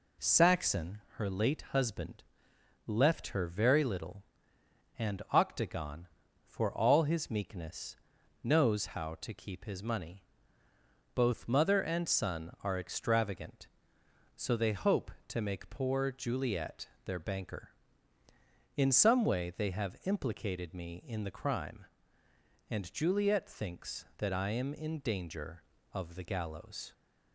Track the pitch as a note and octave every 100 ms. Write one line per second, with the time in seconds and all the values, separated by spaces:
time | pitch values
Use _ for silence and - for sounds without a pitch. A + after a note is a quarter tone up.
0 | _ _ - - F3 F3+ - F#2 E2 G#2
1 | _ - G2+ F#2 A2+ D3+ - C3+ A#2+ -
2 | F2 - - _ _ _ _ _ - G#2+
3 | C#3+ D#3+ - G2+ E2+ F2 A#2 D3 C3+ F#2
4 | E2+ G2 - _ _ _ _ _ _ -
5 | A2 G2 - D3+ F#3+ - A2 F2 D2+ D2
6 | F2 _ _ _ _ - G#2+ - A#2 D3
7 | D3 E3 - G#2+ G2+ F#2+ E2 - - -
8 | _ _ _ _ A#2 D#3+ B2+ G#2 - -
9 | D#2+ E2 - G#2 - F#2 - F#2 G#2+ A2
10 | E2 F#2+ _ _ _ _ _ _ _ _
11 | _ - B2 A#2+ - C3 D#3+ G3+ - E3+
12 | F3 - G2 E2 E2 - G2+ F#2 - -
13 | - A2+ G#2 G2 B2 - - _ _ _
14 | _ _ _ - - A#2 A2+ G2+ G#3 D3+
15 | - - - A#2+ G#2 G2 - - C3 C3+
16 | C3+ B2+ A#2+ B2+ C3 F2+ D#2 - - _
17 | - F2+ E2 F#2+ F#2+ - - _ _ _
18 | _ _ - _ _ _ _ - C3+ B2+
19 | G#3+ B3+ F#3+ F#2 F2 - G#2 F#2 G2 -
20 | - G3+ B2+ G#2 G#2 F2+ E2+ F2+ E2+ F2
21 | - A2 G2+ - C#3+ A2 D2+ - - _
22 | _ _ _ _ _ _ _ A2 F#2 -
23 | D#3+ G3+ G3+ G3+ - - F#2+ F2 - -
24 | - - G2+ F#2 G2 A2+ C3+ - D#3 D#3+
25 | B2 G2 E2+ D#2+ D2+ E2 _ _ _ G2+
26 | E2+ E2+ F2+ F#2 E2 D#2 - - - _
27 | _ _ _